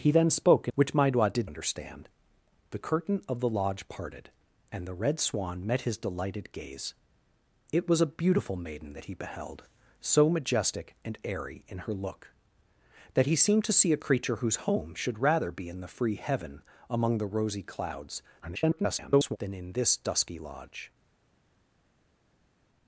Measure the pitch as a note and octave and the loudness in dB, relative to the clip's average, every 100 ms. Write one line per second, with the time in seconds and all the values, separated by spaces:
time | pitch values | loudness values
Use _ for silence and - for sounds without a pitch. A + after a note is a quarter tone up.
0 | D3+ D#3 E3 - F3+ C#3 - - C#3+ D3+ | 6 6 6 4 6 6 6 2 2 4
1 | C#3 B2 G#2 A#2+ G2 - - - C#2+ C2+ | 4 4 4 2 -2 -4 -6 -6 -10 -14
2 | - _ _ _ _ _ _ C#3 - D#3+ | -18 _ _ _ _ _ _ -8 0 0
3 | - G3+ - A#2+ B2 A2 G2 G2 - - | 2 -2 -2 -2 0 2 0 -2 -10 -10
4 | E2 - - _ _ _ _ G2+ F2 F2+ | -10 -10 -18 _ _ _ _ -8 -8 -2
5 | A#2 D#3+ - G#2+ F2+ F2+ G2+ B2+ B2+ G#2+ | -2 0 -2 -2 -4 -4 -2 -2 -2 -4
6 | G2+ F2+ G2 G2 - - C#2+ C2 - - | -6 -4 -6 -6 -10 -12 -12 -10 -12 -14
7 | _ _ _ _ _ _ _ D#3+ E3+ E3 | _ _ _ _ _ _ _ -2 2 2
8 | D#3+ - F3 E3+ - F2+ E2 D2+ D2 D2 | 2 2 4 4 2 -6 -6 -10 -10 -12
9 | - F#2+ - - D2+ - - _ _ _ | -12 -10 -8 -8 -10 -12 -18 _ _ _
10 | - - D3+ E3+ C3 A#2 F#2+ F#2 - _ | 2 4 4 2 0 0 0 -4 -10 _
11 | A2+ G#2+ - F2+ C#2 D2+ - F#2 - G2+ | -10 -8 -6 -6 -6 -12 -12 -10 -6 -4
12 | F#2+ - - _ _ _ _ _ _ - | -4 -8 -20 _ _ _ _ _ _ -20
13 | - - C3 D#3+ - G#3+ G#3 F#3+ F3 D3+ | -2 2 4 4 4 4 4 2 4 2
14 | - C3+ - A2 A#2+ - - G3 D#2 E2+ | 4 2 2 0 0 0 0 -2 -2 -4
15 | - A2 C3+ D#3+ F2+ D#2+ F2 F2+ F2+ - | -4 0 2 2 0 -6 -8 -8 -10 -2
16 | A#2+ G2+ - G2+ D#2 D2 _ - - A#2+ | -2 0 -2 -2 -4 -14 _ -20 -4 0
17 | A#2 A#2 G#2 G#2+ A2 G2+ F2+ - F2 C#2+ | 2 2 0 0 -2 -2 -8 -6 -6 -6
18 | D2 - - _ E2+ E2+ D#3+ - G3+ - | -10 -14 -14 _ -10 0 0 2 0 -2
19 | - C#3 - A2 G2 F#2+ F2+ G#2 A#2+ - | 2 2 2 -4 -6 -6 -6 -2 0 0
20 | - - - E2 D2+ C#2 C2 - - _ | -2 -2 -4 -6 -10 -12 -14 -16 -18 _
21 | _ _ _ _ _ _ _ _ _ _ | _ _ _ _ _ _ _ _ _ _
22 | _ _ _ _ _ _ _ _ | _ _ _ _ _ _ _ _